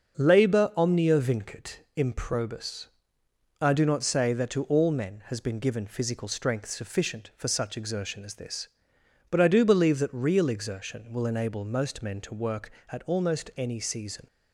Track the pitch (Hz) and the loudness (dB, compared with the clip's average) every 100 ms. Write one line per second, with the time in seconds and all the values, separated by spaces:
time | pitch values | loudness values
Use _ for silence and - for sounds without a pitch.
0 | _ - 143 190 214 208 208 - 170 175 | _ 0 6 8 8 4 2 2 2 4
1 | 160 156 127 117 104 - - - _ - | 4 4 4 -2 -4 -14 -16 -18 _ -2
2 | 131 113 - 120 113 113 - - - _ | -2 -2 -4 -4 -4 -6 -10 -12 -18 _
3 | _ _ _ _ _ _ 147 143 151 147 | _ _ _ _ _ _ 2 4 4 2
4 | - 143 120 120 123 135 - 147 165 143 | 0 2 2 0 -2 -2 2 2 4 0
5 | 98 104 - 123 127 113 135 117 101 - | -4 -10 -10 -6 -4 -2 -2 -2 -6 -4
6 | 117 117 113 - 135 110 - - 107 - | -4 -4 -8 -4 -2 -4 -6 -10 -4 -2
7 | 165 113 - _ 127 - 107 - 107 110 | -2 -6 -16 _ -4 -2 -4 -6 -6 -6
8 | 95 - 101 - 92 - - _ _ _ | -6 -10 -14 -14 -12 -12 -12 _ _ _
9 | _ _ _ 170 170 208 220 196 160 143 | _ _ _ 4 6 6 6 6 6 4
10 | 143 127 135 190 151 104 104 95 - 113 | -2 -2 0 2 2 -2 -6 -10 -12 -14
11 | 113 120 117 113 113 104 101 123 139 - | -10 -4 -2 -2 -4 -4 -4 -4 -4 -6
12 | 110 101 - 107 117 107 - - - 127 | -8 -8 -10 -6 -4 -4 -10 -20 -14 -12
13 | - 185 175 156 - - 123 117 - 117 | -4 -2 0 -2 -6 -8 -6 -6 -6 -8
14 | 104 - - _ _ | -8 -12 -18 _ _